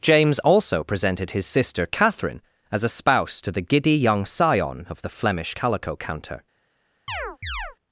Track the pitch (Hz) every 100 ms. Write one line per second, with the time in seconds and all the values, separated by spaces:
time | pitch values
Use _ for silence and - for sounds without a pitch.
0 | - 156 151 139 - 196 - 85 73 98
1 | 101 92 92 101 92 135 123 - 87 -
2 | 214 - 78 - _ _ _ 107 113 -
3 | - 127 82 - - 95 87 143 147 151
4 | 120 104 98 - 165 117 73 65 87 -
5 | - - 104 90 82 - 123 101 - 78
6 | - 78 - 64 _ _ _ _ _ _
7 | 1047 807 440 320 - 1077 719 494 _